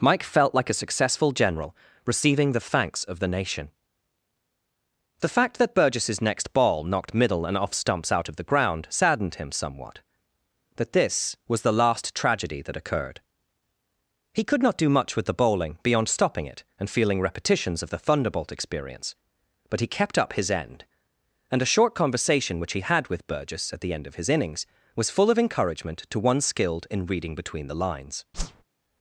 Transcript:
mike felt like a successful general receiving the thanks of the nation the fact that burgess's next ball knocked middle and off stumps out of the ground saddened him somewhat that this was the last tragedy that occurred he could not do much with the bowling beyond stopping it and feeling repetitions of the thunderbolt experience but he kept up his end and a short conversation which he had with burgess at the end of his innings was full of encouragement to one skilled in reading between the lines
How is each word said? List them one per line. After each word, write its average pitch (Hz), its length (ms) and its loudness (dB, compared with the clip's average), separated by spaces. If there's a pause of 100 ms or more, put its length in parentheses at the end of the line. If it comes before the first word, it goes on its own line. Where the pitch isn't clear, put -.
mike 147 200 4
felt 143 320 2
like 127 160 2
a 110 40 0
successful - 580 0
general 80 440 0 (300)
receiving 143 480 2
the 117 60 2
thanks - 440 -2
of 90 160 -10
the 95 80 0
nation 90 420 -4 (1500)
the 165 80 0
fact 240 300 0
that - 180 2
burgess's 123 460 2
next - 320 -2
ball 90 320 4
knocked 92 280 -2
middle 101 320 2
and 98 120 -2
off 98 160 -2
stumps 90 360 -2
out 87 200 0
of 78 80 -12
the 90 60 -8
ground 104 460 0
saddened 131 460 0
him 73 160 -8
somewhat 67 480 -8 (760)
that - 160 -4
this - 420 0 (140)
was 117 120 0
the 113 120 2
last 117 420 2
tragedy 87 460 -2
that - 160 -8
occurred 69 420 -6 (1120)
he 220 120 0
could 277 160 2
not 254 160 2
do 156 100 4
much 139 300 2
with 107 80 -4
the 95 80 -2
bowling 90 500 0
beyond 113 240 2
stopping 90 380 0
it 64 180 -16 (160)
and 104 100 -4
feeling 101 300 2
repetitions 92 640 0
of - 60 -10
the 87 80 -6
thunderbolt 110 560 0
experience - 640 -10 (540)
but 107 120 -2
he 117 60 0
kept - 300 -2
up - 160 0
his 95 160 -2
end 69 360 -4 (680)
and 127 100 2
a 127 40 2
short 233 280 4
conversation 135 640 0
which 85 140 -4
he 98 80 -2
had 156 300 -2
with - 180 -6
burgess - 460 -6
at - 80 -12
the 90 100 -4
end 73 160 -6
of 71 80 -16
his 101 140 -4
innings 110 360 -2 (300)
was 113 140 0
full 202 200 4
of 226 80 4
encouragement 87 720 -2
to 110 100 -4
one 123 200 4
skilled 85 500 -2
in 98 160 -2
reading 82 300 -4
between 76 320 -8
the 76 80 -6
lines 80 480 -6 (760)